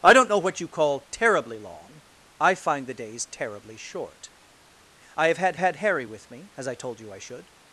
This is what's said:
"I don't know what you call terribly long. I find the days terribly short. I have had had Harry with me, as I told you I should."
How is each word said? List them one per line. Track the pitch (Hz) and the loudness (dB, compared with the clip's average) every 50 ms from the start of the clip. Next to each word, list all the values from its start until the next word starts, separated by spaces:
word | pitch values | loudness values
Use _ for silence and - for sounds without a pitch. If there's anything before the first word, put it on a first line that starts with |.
| - | 10
"I | 180 233 | 10 10
don't | 262 254 196 | 10 8 6
know | 208 202 | 2 0
what | 165 190 - - | 0 0 -4 -4
you | 175 | -12
call | - - 170 156 147 143 135 - _ | -8 0 0 2 2 2 -2 -6 _
terribly | - - 226 233 202 160 120 117 113 107 | -4 0 2 4 4 2 0 -4 -12 -14
long. | 104 92 85 80 - - - 156 _ - - - - _ _ _ | -14 -16 -16 -18 -20 -20 -20 -20 _ -20 -20 -20 -20 _ _ _
I | 151 180 190 | 2 2 2
find | - - 170 147 143 131 | 2 -2 -2 -2 -2 -4
the | 123 127 | -10 -10
days | - 117 107 113 120 - | -10 -10 -12 -10 -10 -10
terribly | - - - 147 117 104 101 95 107 110 | -10 -8 -8 -8 -8 -8 -14 -16 -18 -18
short. | 107 - - - 185 131 80 - - - - _ _ - _ _ _ _ _ _ _ _ _ _ _ - - - | -16 -18 -12 -10 -10 -10 -10 -12 -20 -20 -20 _ _ -20 _ _ _ _ _ _ _ _ _ _ _ -20 -10 -2
I | 151 160 | 2 2
have | 165 165 | 2 2
had | 165 185 185 160 | 2 0 0 0
had | 160 185 180 160 | 2 0 0 0
Harry | 147 202 214 185 147 123 | 0 -2 0 0 0 -4
with | 110 110 107 - - | -8 -12 -18 -18 -20
me, | 123 127 180 202 _ | -20 -20 -20 -18 _
as | - 127 | -8 -8
I | 131 123 | -8 -8
told | - - 127 117 104 | -6 -8 -10 -10 -10
you | 113 104 95 | -14 -16 -14
I | 95 | -16
should." | - - 123 135 180 - _ - _ - | -16 -16 -16 -18 -18 -20 _ -20 _ -20